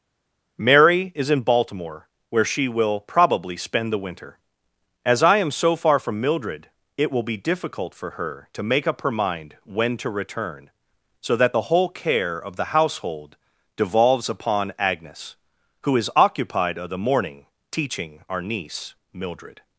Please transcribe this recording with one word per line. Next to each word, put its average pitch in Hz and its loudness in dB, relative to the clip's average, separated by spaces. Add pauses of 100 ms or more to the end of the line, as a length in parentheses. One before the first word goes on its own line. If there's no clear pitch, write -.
(580)
Mary 160 6
is 139 -4
in 139 2
Baltimore, 101 -2 (240)
where 113 4
she 139 -2
will 110 0
probably 98 2
spend 113 -2
the 107 -2
winter. 92 -10 (680)
As 120 4
I 175 6
am 175 0
so 170 0
far 151 2
from 107 -4
Mildred, 113 -4 (280)
it 147 0
will 123 0
be 110 -4
difficult 113 -6
for 87 -10
her 76 -10
to 104 -8
make 127 0
up - -4
her 139 -2
mind 90 -4 (100)
when 113 -2
to 123 -8
return, 92 -8 (500)
so 123 0
that 110 4
the 113 0
whole 175 2
care 98 -4
of 90 -12
the 92 -4
household 82 -2 (400)
devolves 113 4
upon 101 -2
Agnes, 85 -4 (460)
who 135 0
is 110 0
occupied 101 2
of 87 -10
the 90 -6
morning, 98 -2 (240)
teaching 90 -8
our 92 -4
niece, - -10 (180)
Mildred. 87 -12 (180)